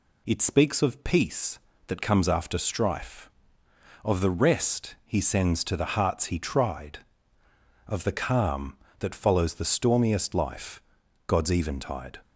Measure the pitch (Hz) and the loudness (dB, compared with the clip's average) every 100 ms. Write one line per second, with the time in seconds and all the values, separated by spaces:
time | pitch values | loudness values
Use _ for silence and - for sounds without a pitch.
0 | _ _ - 113 - - 147 - 139 - | _ _ -4 0 4 4 4 2 0 0
1 | - 165 98 - - - _ _ - 87 | 0 2 0 -4 -8 -8 _ _ -10 -8
2 | - 101 87 82 - - - - 107 76 | 2 2 4 0 -2 -4 -4 -2 -2 -2
3 | - - - _ _ _ _ _ - - | -10 -18 -20 _ _ _ _ _ -20 -10
4 | 110 92 95 90 143 151 - - - - | -2 2 2 4 2 2 -2 -4 -8 -18
5 | _ 107 - 101 90 82 - 85 82 - | _ 0 2 2 2 0 -2 -4 -2 0
6 | 95 - - 87 - 143 117 73 73 - | 0 -2 -6 -6 -2 0 0 -4 -12 -18
7 | _ _ _ _ _ _ _ _ - 101 | _ _ _ _ _ _ _ _ -8 -4
8 | 98 - - 127 92 69 69 - _ _ | -2 -4 0 2 2 -2 -6 -12 _ _
9 | 98 - 110 90 85 - 82 - 120 120 | -8 0 4 4 2 0 -2 2 2 4
10 | 113 104 - 90 69 - - - _ _ | 4 2 0 -2 -2 -6 -14 -16 _ _
11 | _ _ - 87 78 90 76 69 - 67 | _ _ 0 0 2 0 0 -6 -8 -10
12 | 64 - _ | -10 -18 _